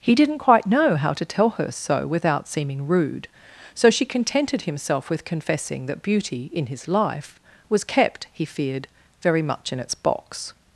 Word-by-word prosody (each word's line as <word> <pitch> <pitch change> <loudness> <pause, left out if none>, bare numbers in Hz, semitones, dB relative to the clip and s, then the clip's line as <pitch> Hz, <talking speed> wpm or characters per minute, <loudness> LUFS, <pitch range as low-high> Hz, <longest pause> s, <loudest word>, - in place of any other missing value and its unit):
He 235 -1 +5
didn't 300 +2 +4
quite 245 -5 +6
know 265 - +4
how 150 0 0
to - - -4
tell 210 +7 +2
her - - -4
so 145 -2 -2
without 165 -1 0
seeming 140 -2 -5
rude, 175 -4 0 0.5
so 235 - +8
she 235 +6 +2
contented 265 +2 -1
himself 145 -3 -3
with 160 -1 -2
confessing 155 -5 -4
that 145 - -7
beauty, 190 -11 -2
in 165 -3 -2
his 130 +1 -11
life, 185 -5 -1 0.3
was 210 -2 +2
kept, 255 +3 +1
he 165 - -4
feared, 140 -4 -5 0.3
very 165 -2 +3
much - - -4
in 130 - -5
its 120 - -3
box. - - -4
170 Hz, 180 wpm, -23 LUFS, 145-225 Hz, 0.5 s, so